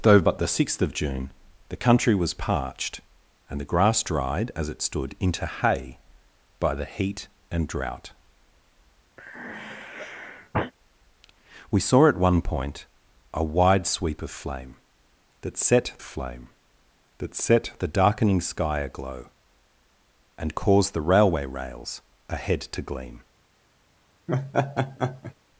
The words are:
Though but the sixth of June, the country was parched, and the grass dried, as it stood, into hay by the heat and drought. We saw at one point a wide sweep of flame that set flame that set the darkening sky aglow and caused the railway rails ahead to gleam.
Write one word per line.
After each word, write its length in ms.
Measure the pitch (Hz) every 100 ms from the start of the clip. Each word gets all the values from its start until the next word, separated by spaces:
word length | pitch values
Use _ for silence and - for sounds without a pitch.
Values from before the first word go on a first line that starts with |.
Though 160 | 113 104
but 200 | 85 -
the 80 | 85
sixth 340 | - 151 -
of 120 | 80
June, 380 | - 71 67 67 - - _ _
the 80 | 92
country 380 | 123 120 -
was 180 | 101 85
parched, 680 | - - 87 65 - - - _ _ _ _ _
and 120 | 71
the 100 | 71
grass 300 | 85 104 117
dried, 500 | - 76 67 76 117
as 120 | - 78
it 140 | 65
stood, 340 | - - 67 -
into 260 | 92 -
hay 540 | 82 - 120 80 64 - _ - _ _ _ _
by 140 | 80
the 120 | 71
heat 420 | 76 - 98 101 - _ _
and 160 | 85 78
drought. 460 | 71 64 64 - - _ _ _ _ _ _ _ _ _ - - - 71 71 - - - - - - - - - - - _ _ _ _ _ - _ _ - -
We 80 | 101
saw 280 | - 131 156
at 100 | 92
one 240 | 92 87
point 440 | - 73 69 - - _ _ _ _
a 100 | -
wide 440 | 80 80 92 98 95
sweep 360 | - 87 76
of 80 | -
flame 460 | - - 65 64 - _ _ _ _ _ _
that 160 | - -
set 380 | - 123 - -
flame 480 | - - 64 62 60 _ _ _ _ _ _ _
that 160 | -
set 400 | - - 117 - -
the 100 | 82
darkening 500 | 95 95 104 107 92
sky 400 | - - 80 76
aglow 520 | 69 - 67 65 65 _ _ _ _ _ _ _ _ _ _ -
and 160 | 82
caused 380 | - - 98 95
the 80 | 82
railway 440 | 78 95 104 78
rails 560 | 69 67 65 60 60 - _ _ -
ahead 320 | 80 - 82
to 200 | - -
gleam. 440 | 71 69 64 58 _ _ _ _ _ _ _ _ _ _ - 139 - - - - 127 - 127 - - - _